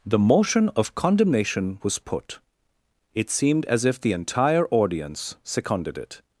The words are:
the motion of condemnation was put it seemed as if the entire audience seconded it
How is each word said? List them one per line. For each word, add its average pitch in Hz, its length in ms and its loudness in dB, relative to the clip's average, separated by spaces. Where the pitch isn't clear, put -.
the 104 140 2
motion 196 560 4
of - 200 -2
condemnation 120 880 0
was - 160 -2
put - 400 -10
it 110 160 -4
seemed 151 360 0
as 117 200 0
if 127 160 0
the 110 120 0
entire 135 580 0
audience 85 720 -2
seconded 87 540 -6
it - 240 -16